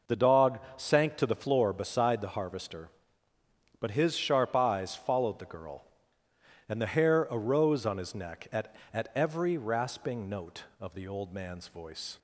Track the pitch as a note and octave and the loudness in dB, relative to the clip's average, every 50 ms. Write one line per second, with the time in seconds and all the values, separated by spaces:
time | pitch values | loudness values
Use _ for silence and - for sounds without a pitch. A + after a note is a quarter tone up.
0 | _ - A#2+ G2+ B2 B2+ C3 C3+ C3+ C3 B2+ A2+ - - - - - - D3+ D3 | _ -2 2 4 6 8 8 8 6 6 2 -2 -14 -16 -14 -12 0 4 4 4
1 | D#3 D#3 D3+ - C#3 A2+ - - - C#3 C#3 C3 A#2 G2+ F#2 F#2 F#2+ - - B2+ | 4 2 2 0 0 0 0 -2 0 2 4 4 4 4 2 -2 -6 -4 0 2
2 | A#2 A#2+ A#2+ G#2 G2+ F#2 - A2 F#2+ F2+ F#2+ F#2 - - - D#2+ D#2+ D#2+ _ _ | 2 2 2 0 -4 -6 -4 -6 -6 -4 -6 -10 -10 -10 -12 -14 -14 -16 _ _
3 | _ _ _ _ _ _ _ _ _ _ _ _ _ _ _ _ - A2 G2+ C3 | _ _ _ _ _ _ _ _ _ _ _ _ _ _ _ _ -6 -2 0 2
4 | D#3+ E3+ D#3 - - - D3 C3 B2 - - B2+ B2+ A#2+ G2+ F#2+ F#2+ F#2+ - - | 2 2 0 -2 0 2 4 4 4 4 4 2 4 4 2 0 -2 -6 -8 -6
5 | - - B2+ B2+ B2+ A2 F#2+ - F#2 F2 - D#2+ D#2+ D2+ C#2+ C2 - _ _ _ | -2 0 2 2 2 0 -2 -6 -12 -14 -14 -14 -12 -12 -14 -14 -16 _ _ _
6 | _ _ _ _ _ _ _ _ _ - - - _ - G#2+ A2+ A2+ G2+ - D#3+ | _ _ _ _ _ _ _ _ _ -20 -20 -20 _ -8 -4 -4 -4 0 2 2
7 | D#3+ D#3+ D#3+ D#3+ D#3 - B2 A#2 G#2 A#2 C3+ D3+ D#3+ D#3 D3+ C3 G#2+ A2 G2+ F#2+ | 4 4 4 2 2 0 -4 -4 0 2 2 4 4 4 2 2 0 -2 -2 -2
8 | F2+ - - G#2 F2+ E2+ E2 - - - - A2 A2 - - - - - - A2 | -6 -8 -8 -10 -10 -10 -12 -14 -14 -6 -6 -6 -6 -6 -16 -20 -20 -8 -6 -6
9 | A2+ - - C3 D#3 D#3 D#3 E3 F3 F3 F3 D#3 A2 G#2+ A2+ A#2 B2 B2 - - | -6 -4 -2 -2 -2 0 0 -2 -2 -2 -2 -2 -2 0 0 0 0 -4 -6 -8
10 | - C#3 B2 A#2 G2+ F#2+ G#2 G2 E2+ E2+ - - - - _ _ F#2+ F#2 - G2 | -6 -6 -6 -6 -6 -6 -6 -8 -8 -10 -14 -18 -18 -18 _ _ -12 -10 -10 -10
11 | F#2 F#2+ G2 G2 G2+ F2+ F2+ G2 F#2 F2+ F2+ F2 F2 - _ F2 E2 D#2+ D#2 - | -10 -8 -8 -8 -8 -8 -8 -10 -8 -8 -10 -12 -14 -16 _ -14 -14 -12 -12 -12
12 | - - - - | -12 -12 -12 -14